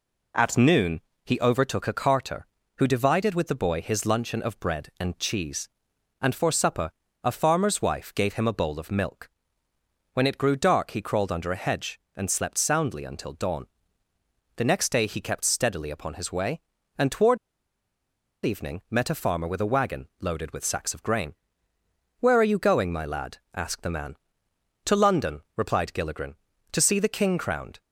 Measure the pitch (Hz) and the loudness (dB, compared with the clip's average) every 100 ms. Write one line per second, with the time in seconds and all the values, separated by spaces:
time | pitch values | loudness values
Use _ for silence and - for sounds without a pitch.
0 | _ _ _ - 117 - 131 165 90 80 | _ _ _ 0 2 6 6 6 4 -2
1 | _ _ - 123 123 123 135 101 - - | _ _ -4 2 2 2 0 0 -2 -2
2 | 139 135 - - - _ _ - 131 127 | 0 0 -2 -12 -12 _ _ 0 2 4
3 | 135 170 208 175 165 135 90 82 - 107 | 4 4 2 -2 -2 0 0 0 0 -2
4 | 107 113 117 113 113 - 90 76 - _ | 2 0 0 -4 -4 -4 -4 -4 -8 _
5 | 90 - - 107 76 69 - _ _ _ | -4 -4 -4 -4 -4 -6 -10 _ _ _
6 | _ _ 131 - 165 - 170 - 80 _ | _ _ -2 2 0 2 0 0 -6 _
7 | _ _ 120 - 160 170 208 - 98 73 | _ _ -4 0 2 4 2 2 0 0
8 | - - 101 - 113 101 82 76 - 101 | -4 -2 -2 0 -2 0 -2 -4 -4 -2
9 | 92 _ - _ _ _ _ _ _ _ | -2 _ -20 _ _ _ _ _ _ _
10 | _ - 135 - 139 135 190 143 - 113 | _ 0 0 2 2 4 4 2 0 -6
11 | - 110 98 85 87 92 - 104 - - | -2 0 0 -2 -2 -4 -2 -4 -6 -12
12 | _ - 98 - 90 - - 151 147 73 | _ -6 -4 -2 -2 -2 0 0 0 -4
13 | 67 69 - 69 95 78 64 _ _ _ | -10 -8 -10 -4 -2 -2 -8 _ _ _
14 | _ _ _ _ _ - 123 185 - 127 | _ _ _ _ _ -2 0 2 2 0
15 | 110 110 - 104 - - 120 87 76 73 | 0 -4 -4 -4 -2 0 0 -2 -8 -8
16 | 80 78 90 90 98 165 _ _ _ - | -8 -8 -6 -2 -2 -4 _ _ _ -2
17 | 139 - 220 247 _ _ _ _ _ _ | -2 4 4 4 _ _ _ _ _ _
18 | _ _ _ _ 151 101 73 82 _ 113 | _ _ _ _ -4 -4 -6 -10 _ -2
19 | 120 160 - 85 82 90 104 135 113 73 | -2 -2 0 0 -2 -2 0 0 0 -6
20 | 65 _ 90 80 78 76 - 76 - 80 | -12 _ -4 -4 -6 -6 -6 -6 -6 -6
21 | - 113 76 - _ _ _ _ _ _ | -2 -2 -2 -12 _ _ _ _ _ _
22 | _ _ 240 240 220 208 208 165 92 82 | _ _ 4 4 4 2 4 4 2 -2
23 | 76 73 64 - _ - 85 - 90 80 | -4 -6 -8 -14 _ -8 -6 -6 -4 -6
24 | 71 - _ _ _ _ _ _ - 202 | -8 -14 _ _ _ _ _ _ 0 4
25 | 202 180 90 73 _ - 107 101 85 - | 6 4 0 -6 _ -6 0 0 0 -4
26 | 80 76 69 - _ _ _ - - 202 | -4 -6 -10 -12 _ _ _ 0 2 2
27 | 208 - 196 180 - 76 58 - _ | 0 0 0 0 -2 -4 -6 -18 _